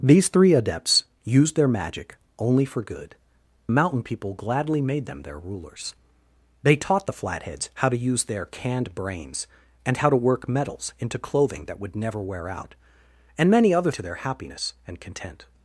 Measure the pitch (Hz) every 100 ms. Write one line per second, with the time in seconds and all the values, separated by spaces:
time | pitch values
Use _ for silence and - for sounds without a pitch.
0 | 131 170 - 185 185 147 107 87 - -
1 | - _ - 131 156 160 139 110 82 -
2 | - - _ - 110 131 135 127 104 73
3 | 69 - _ _ _ _ - 123 175 131
4 | - 113 98 92 104 131 156 151 131 147
5 | 123 71 67 73 87 98 71 - - -
6 | _ _ _ _ _ _ 139 147 - 196
7 | - - - - - 78 - - 131 123
8 | 123 123 - 104 87 - 127 127 110 90
9 | 95 87 73 - - _ _ _ - 127
10 | 147 135 120 127 - 127 95 - - -
11 | 117 - - 139 143 78 - 87 98 104
12 | 110 107 98 92 87 92 71 - _ _
13 | _ _ _ - 170 226 220 175 175 -
14 | 87 85 135 131 73 - - - - 90
15 | - - 92 - - _